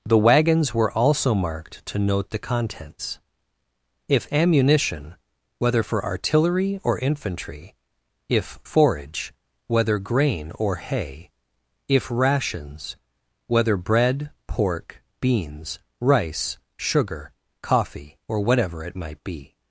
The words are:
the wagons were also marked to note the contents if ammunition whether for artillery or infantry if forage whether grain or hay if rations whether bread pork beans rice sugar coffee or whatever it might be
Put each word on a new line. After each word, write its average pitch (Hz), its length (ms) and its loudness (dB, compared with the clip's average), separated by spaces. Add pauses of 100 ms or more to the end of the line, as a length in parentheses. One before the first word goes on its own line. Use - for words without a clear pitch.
the 113 120 4
wagons 151 560 4
were 110 180 2
also 127 440 2
marked 82 500 -4
to - 140 -4
note 101 320 0
the 104 80 -4
contents - 800 -6 (880)
if 135 240 2
ammunition 147 800 2 (460)
whether 120 240 2
for 107 200 -2
artillery 175 800 0
or 113 140 0
infantry 92 800 -6 (520)
if - 360 0
forage 80 680 0 (360)
whether 110 320 2
grain 98 560 0
or 98 220 -2
hay 80 520 -8 (580)
if 135 220 2
rations 120 880 -2 (480)
whether 113 320 2
bread 123 540 0 (160)
pork - 560 -4 (160)
beans 78 600 -2 (200)
rice 117 580 0 (200)
sugar 90 540 -4 (300)
coffee 101 560 -2 (100)
or 110 120 -2
whatever 101 440 0
it 87 120 -8
might 80 280 -8
be 76 320 -8 (140)